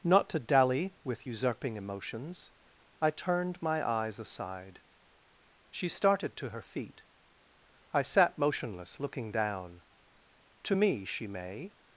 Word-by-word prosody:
Not 185 +3 +7
to 160 - 0
dally 135 +7 +4
with 125 -1 -5
usurping 125 0 -1
emotions, 105 - -7 0.5
I 155 0 +5
turned 180 +2 -1
my 160 -1 0
eyes 110 -1 -1
aside. 95 -3 -6 0.9
She 175 - -2
started 200 +2 +3
to 130 -6 -5
her 115 +1 -8
feet. - - -9 0.9
I - - +4
sat - - +5
motionless, 115 -10 -1
looking 130 -6 -5
down. 95 -5 -2 0.8
"To 195 - +2
me 190 - +3
she 110 - -4
may 100 - -8
125 Hz, 125 wpm, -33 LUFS, 105-165 Hz, 0.9 s, Not